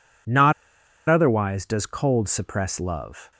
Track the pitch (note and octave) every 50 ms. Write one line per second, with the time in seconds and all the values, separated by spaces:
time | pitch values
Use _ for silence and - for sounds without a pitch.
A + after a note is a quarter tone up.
0 | _ _ _ _ _ A2 A#2+ C#3 C#3 D3 D3+ _ _ _ _ _ _ _ _ _
1 | _ D#3+ D#3+ E3 E3 C3+ A2 G#2+ G#2 G2 G2 G2 - _ A2 G#2+ - - - -
2 | - C#3 B2+ A#2 G#2+ - - - G2 - - G#2 F#2+ F2+ - - F2 F2+ E2+ D2
3 | A1 G1+ - - - - _